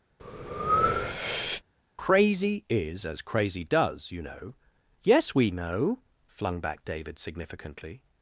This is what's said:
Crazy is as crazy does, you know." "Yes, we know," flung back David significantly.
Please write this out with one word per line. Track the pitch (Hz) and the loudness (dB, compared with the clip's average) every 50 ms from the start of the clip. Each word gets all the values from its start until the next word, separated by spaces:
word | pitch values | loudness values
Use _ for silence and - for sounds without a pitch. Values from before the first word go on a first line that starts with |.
| _ _ _ _ - - - - - - 1077 1077 1077 1077 1077 1077 1077 1077 1077 1077 1077 1077 - - - - - - - - - - _ _ _ _ _ _ _ - | _ _ _ _ -18 -16 -16 -14 -12 -10 -8 -6 0 2 4 4 4 4 2 0 -4 -4 -6 -6 -6 -4 -4 -4 -2 -4 -4 -6 _ _ _ _ _ _ _ -6
Crazy | - - 190 196 208 208 208 175 196 208 208 202 _ - | 2 4 6 8 8 6 4 2 0 0 0 -2 _ 0
is | 117 107 80 78 82 95 - | 0 0 0 -2 -6 -6 -6
as | 82 78 - | -6 -6 -6
crazy | - - - 113 104 101 90 90 82 | -8 -2 2 2 2 2 0 -4 -2
does, | - 151 160 147 82 - 76 - - | 2 2 2 2 2 -2 -8 -12 -10
you | 90 85 | -10 -10
know." | 78 69 - - - 101 127 _ _ _ _ _ _ _ _ _ | -10 -10 -12 -12 -14 -14 -14 _ _ _ _ _ _ _ _ _
"Yes, | - 190 240 320 311 - - | 4 4 6 6 4 4 4
we | 135 123 104 | 4 4 4
know," | 90 90 87 82 85 101 135 196 247 - _ _ _ _ _ _ | 2 -2 -4 -2 -2 0 0 0 -2 -4 _ _ _ _ _ _
flung | _ - 107 92 87 85 | _ -4 -2 -2 -2 -2
back | 80 80 76 - _ | -4 -4 -6 -6 _
David | - 82 78 76 78 76 - | -8 -8 -6 -8 -10 -10 -10
significantly. | - - 80 82 80 - - - - 80 73 - - 80 95 131 _ _ _ _ | -10 -8 -8 -10 -10 -10 -12 -12 -12 -14 -12 -12 -14 -14 -14 -16 _ _ _ _